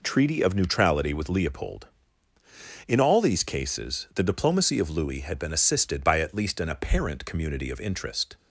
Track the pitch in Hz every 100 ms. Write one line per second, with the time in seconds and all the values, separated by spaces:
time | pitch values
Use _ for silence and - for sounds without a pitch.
0 | - 131 147 160 92 98 90 - 92 73
1 | 73 73 78 92 78 - 50 50 - _
2 | _ _ _ _ _ - - - - 127
3 | 135 214 190 92 - 71 65 - 57 -
4 | - - 92 90 147 185 185 131 80 80
5 | 73 69 76 73 80 78 - - - 73
6 | 78 80 78 104 101 - 82 71 - 180
7 | 120 69 - 82 78 69 65 64 104 92
8 | 58 - - - _